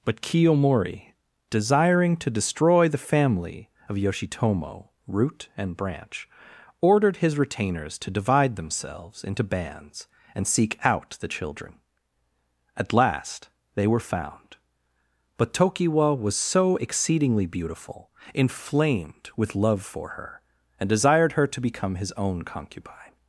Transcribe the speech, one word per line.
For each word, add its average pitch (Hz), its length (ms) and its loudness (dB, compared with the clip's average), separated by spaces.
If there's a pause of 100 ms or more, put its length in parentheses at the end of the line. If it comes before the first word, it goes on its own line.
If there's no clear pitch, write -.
But - 180 -2
Kiyomori, 143 920 2 (360)
desiring 165 680 2
to 147 140 -4
destroy 165 580 4
the 151 80 0
family 95 720 0 (200)
of 101 80 -4
Yoshitomo 98 880 -2 (180)
root 131 520 -2
and 92 180 -6
branch, - 540 -8 (520)
ordered 196 360 4
his 156 200 0
retainers 92 600 -2
to - 140 -8
divide 120 440 2
themselves 82 680 -10
into 98 180 -4
bands, 76 640 -6 (280)
and 98 100 -4
seek 110 380 0
out - 360 -2
the - 80 -10
children. - 460 -10 (1040)
At - 160 -4
last 110 560 0 (260)
they 101 120 0
were 113 120 2
found; - 560 -8 (800)
but 117 160 -2
Tokiwa 156 680 2
was 104 200 -2
so 185 400 2
exceedingly 131 680 0
beautiful - 680 -10 (220)
inflamed 135 1040 -2
with 107 200 -2
love 104 260 2
for - 300 -12
her, - 280 -16 (400)
and - 80 -2
desired 147 460 4
her 143 120 2
to 131 140 -8
become 101 360 -4
his 90 180 -6
own 92 300 -4
concubine. - 680 -16 (160)